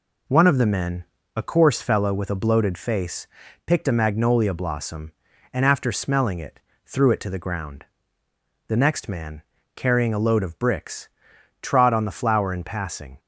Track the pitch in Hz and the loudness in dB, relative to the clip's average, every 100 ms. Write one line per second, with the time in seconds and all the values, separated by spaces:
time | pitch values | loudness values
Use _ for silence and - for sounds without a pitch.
0 | _ _ _ 139 180 135 110 98 87 87 | _ _ _ 4 6 6 2 2 -2 -6
1 | - _ _ - - 165 160 - - 107 | -10 _ _ -8 -2 4 4 4 0 0
2 | 101 98 101 98 110 113 104 87 - 107 | 2 -2 -2 -2 2 2 0 -4 -4 -4
3 | 87 - - - - _ - 170 - 117 | -4 -8 -14 -20 -20 _ -2 0 2 2
4 | 110 104 117 120 104 87 87 76 - 78 | 0 0 2 2 0 -2 -4 -6 -8 -10
5 | 80 _ _ _ _ 127 135 139 123 - | -12 _ _ _ _ 0 2 2 0 -4
6 | - 139 120 87 78 _ _ _ _ - | -2 0 0 -4 -8 _ _ _ _ 2
7 | 139 - 104 92 92 87 76 71 - _ | 2 2 -2 -6 -4 -6 -6 -14 -18 _
8 | _ _ _ _ _ _ _ 113 143 - | _ _ _ _ _ _ _ 2 2 0
9 | - 87 78 76 _ _ _ - 127 123 | -8 -8 -8 -12 _ _ _ -4 0 2
10 | 117 107 113 113 92 - 123 85 - - | 2 0 2 2 -2 -2 -2 -2 -6 -16
11 | - _ _ _ _ _ - 135 123 113 | -16 _ _ _ _ _ 0 4 4 2
12 | 104 - 117 110 98 90 85 110 95 - | -2 -2 0 0 0 -4 -6 -8 -8 -10
13 | 69 67 | -14 -16